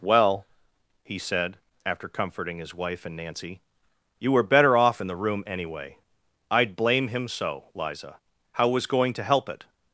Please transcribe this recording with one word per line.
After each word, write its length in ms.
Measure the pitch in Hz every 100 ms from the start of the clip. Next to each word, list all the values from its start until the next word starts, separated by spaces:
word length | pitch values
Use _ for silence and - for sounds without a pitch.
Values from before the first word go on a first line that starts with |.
"Well," 460 | 90 117 101 98 _ _ _ _ _ _
he 160 | - 95
said, 400 | - 90 87 98 _ _
after 240 | 98 90 95
comforting 480 | - 95 - 87 85
his 160 | 78
wife 320 | 87 87 87
and 100 | 87
Nancy, 460 | 82 82 82 87 92 _ _ _ _ _ _
"you 120 | 123
were 120 | 135
better 320 | 101 139 143
off 260 | 120 120 113
in 80 | 95
the 80 | 87
room, 280 | 107 101 101
anyway. 520 | 92 82 78 69 - _ _ _ _ _
I'd 260 | 117 117 90
blame 320 | 113 127 131
him 200 | 123 123
so, 380 | - 90 69 -
Liza. 440 | 92 78 73 71 - _ _ _
How 160 | - 120
was 160 | 127 -
going 280 | 131 127
to 100 | 120
help 260 | 101 139 -
it?" 160 | 78 - _ _